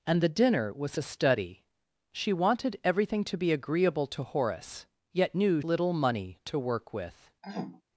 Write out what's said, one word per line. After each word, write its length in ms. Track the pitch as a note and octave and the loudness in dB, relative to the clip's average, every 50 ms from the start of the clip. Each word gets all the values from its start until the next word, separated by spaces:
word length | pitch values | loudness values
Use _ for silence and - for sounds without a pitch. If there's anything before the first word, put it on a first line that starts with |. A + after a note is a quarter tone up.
| _ | _
And 160 | - E3 F3 | 2 2 4
the 80 | E3+ E3+ | 4 2
dinner 440 | D#3 - A#3+ C4 A3 C3+ A2 G#2 - | 4 4 4 4 4 2 0 -2 -4
was 240 | C#3 C#3+ C#3 - | -6 -8 -4 -4
a 60 | D#3+ | -6
study. 640 | C#3 - - _ D#3+ C#3 B2+ A2 F#2+ F2 F#2 _ _ _ _ _ _ _ _ _ _ _ | -6 -8 -4 _ 4 4 4 4 0 -6 -10 _ _ _ _ _ _ _ _ _ _ _
She 200 | _ - - A3 | _ -6 -2 -2
wanted 480 | G3 E3 F3 G3+ B3 A3+ - C4 - - - | 0 2 4 2 2 2 -2 -4 -4 0 0
everything 380 | F3+ F3 F#3+ G#3+ - A3 G#3 G3+ | 0 2 2 0 0 0 -4 -2
to 140 | - - E3 | -4 -4 -2
be 140 | F#3 E3+ | 2 2
agreeable 540 | D#3 C#3+ - - D3+ F3 F#3 F3+ C#3+ D3+ C#3+ C3 | 0 0 0 -2 0 2 2 2 2 0 -4 -4
to 140 | - - | -4 -8
Horace, 640 | A#2+ - - D3+ B2+ A2 F2 D2 - - - - - _ _ _ _ _ | -8 -4 -2 0 0 0 -2 -4 -10 -14 -16 -16 -18 _ _ _ _ _
yet 220 | _ F3 F#3 - - | _ 0 0 0 2
knew 260 | F3+ G3+ G3+ F3 D3+ C#3+ | 0 2 2 2 2 2
little 300 | E3 E3 E3 F3 F3+ F3 | 0 0 0 0 0 0
money 460 | D#3+ C#3+ B2+ A#2+ G#2+ F#2+ F#2 F2+ _ _ | 2 0 0 0 0 -6 -8 -12 _ _
to 120 | - - | -6 -6
work 360 | D3 B2 B2 A#2+ A2+ _ - - | -4 -2 -2 -4 -4 _ -6 -8
with. 380 | G#2 F2+ F2 - _ - _ _ _ - G3 G3+ - - - - - _ _ _ | -8 -8 -8 -12 _ -20 _ _ _ -16 -10 -8 -8 -8 -8 -12 -20 _ _ _